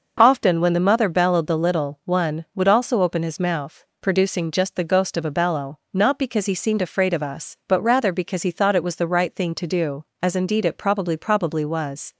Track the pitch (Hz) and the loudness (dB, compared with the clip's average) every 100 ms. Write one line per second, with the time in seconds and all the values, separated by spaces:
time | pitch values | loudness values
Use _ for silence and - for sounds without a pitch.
0 | _ - 233 269 196 165 175 175 185 226 | _ 6 6 6 2 2 2 2 2 2
1 | 202 170 180 175 156 160 170 175 143 147 | 2 2 2 2 0 0 0 0 -4 -8
2 | - 180 165 156 - - 185 220 247 220 | -4 -2 0 -4 -8 0 2 2 2 0
3 | 180 165 165 - 175 165 143 - _ _ | 0 0 -4 -2 -2 -2 -6 -14 _ _
4 | - 180 190 - 165 185 190 - 165 185 | 0 2 0 -2 -2 -2 -2 -4 0 0
5 | 190 170 156 147 175 156 139 147 _ 185 | 0 -4 -4 -2 0 -2 -6 -12 _ 0
6 | 220 285 254 214 196 185 220 214 180 - | 0 0 -2 -2 -2 -2 -2 -2 -2 0
7 | 190 165 147 139 - - - 190 220 254 | 0 0 -4 -8 -14 -18 -2 0 2 2
8 | 233 175 175 180 185 - 202 196 175 - | 2 -2 -4 -4 -4 0 2 2 0 -4
9 | 165 175 180 - 175 165 165 180 156 139 | -2 0 -2 -2 -4 -4 -4 -2 -2 -6
10 | - _ 180 185 185 214 185 - 196 202 | -12 _ -2 -2 0 0 0 -2 -2 -2
11 | 175 160 - 214 165 160 151 160 147 139 | -2 -4 0 0 0 -2 -4 -4 -6 -8
12 | - | -14